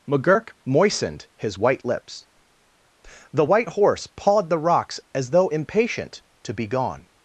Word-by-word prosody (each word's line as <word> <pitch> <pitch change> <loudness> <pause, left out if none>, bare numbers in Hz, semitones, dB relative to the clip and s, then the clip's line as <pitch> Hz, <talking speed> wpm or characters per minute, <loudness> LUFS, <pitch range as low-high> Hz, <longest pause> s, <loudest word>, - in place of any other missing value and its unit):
McGurk 170 - +3
moistened 140 - +1
his - - -6
white - - +1
lips. - - -6 1.1
The 155 - +3
white 205 +9 +3
horse 205 -1 +2
pawed 200 -3 +1
the 175 - +1
rocks 170 +2 +1 0.2
as 135 -1 -4
though 180 +2 +4
impatient 175 - -2 0.2
to - - -8
be 115 -2 -6
gone. 130 +2 -4
170 Hz, 140 wpm, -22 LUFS, 135-200 Hz, 1.1 s, though